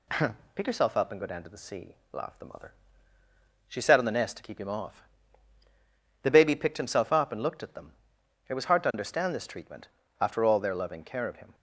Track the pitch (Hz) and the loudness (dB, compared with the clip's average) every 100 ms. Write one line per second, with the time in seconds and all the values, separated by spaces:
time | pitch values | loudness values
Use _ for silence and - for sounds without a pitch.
0 | _ - 135 110 - - 202 233 123 110 | _ -2 -2 -2 -12 -8 -6 0 2 2
1 | 95 101 92 87 85 98 - 98 - - | -2 -4 -8 -8 -12 -18 -14 -14 -14 -20
2 | _ - - - - - - _ _ _ | _ -10 -10 -12 -18 -16 -18 _ _ _
3 | _ _ _ _ _ _ _ - - 135 | _ _ _ _ _ _ _ -4 6 6
4 | 117 113 107 - - 107 98 104 95 - | 6 -2 -4 -6 -16 -10 -8 -8 -8 -14
5 | _ _ _ _ _ _ _ _ _ _ | _ _ _ _ _ _ _ _ _ _
6 | _ _ 139 156 151 143 156 - 123 131 | _ _ 8 8 8 2 -2 -4 -2 0
7 | 113 160 143 107 139 - 107 - 78 - | 2 2 0 -2 -4 -6 -14 -14 -18 -20
8 | _ _ _ _ _ 131 - 175 151 107 | _ _ _ _ _ -8 2 2 2 -2
9 | 101 160 180 135 - 90 80 69 - _ | -6 -4 -4 -6 -8 -14 -14 -18 -18 _
10 | _ _ 104 - 113 104 98 90 87 82 | _ _ -2 2 4 4 2 -4 -6 -8
11 | - 127 113 - - _ | -10 -6 -6 -8 -20 _